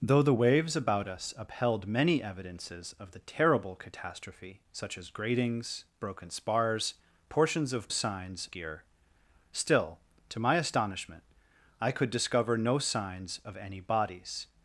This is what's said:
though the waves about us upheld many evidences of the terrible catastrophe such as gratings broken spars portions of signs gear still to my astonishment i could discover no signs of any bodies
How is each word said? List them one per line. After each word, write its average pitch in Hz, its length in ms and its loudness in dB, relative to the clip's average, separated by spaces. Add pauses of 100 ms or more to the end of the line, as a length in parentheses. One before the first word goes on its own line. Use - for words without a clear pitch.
though 135 200 6
the 143 100 6
waves 139 420 6
about 104 320 0
us 92 300 -8
upheld 113 500 0
many 135 360 4
evidences 90 760 -10
of 98 120 -14
the - 80 -16
terrible 120 560 2
catastrophe - 880 -14 (120)
such - 240 -8
as 90 140 -14
gratings 117 720 0 (160)
broken 95 320 -10
spars 110 640 0 (340)
portions 156 420 2
of 120 200 -4
signs 92 640 -4
gear 80 320 -10 (680)
still 95 440 2 (300)
to - 120 -8
my 123 180 4
astonishment 101 680 -2 (560)
i 120 120 2
could 127 180 0
discover 117 480 2
no 120 220 2
signs 95 680 -4
of 101 100 -12
any 98 240 -10
bodies 92 680 -2 (160)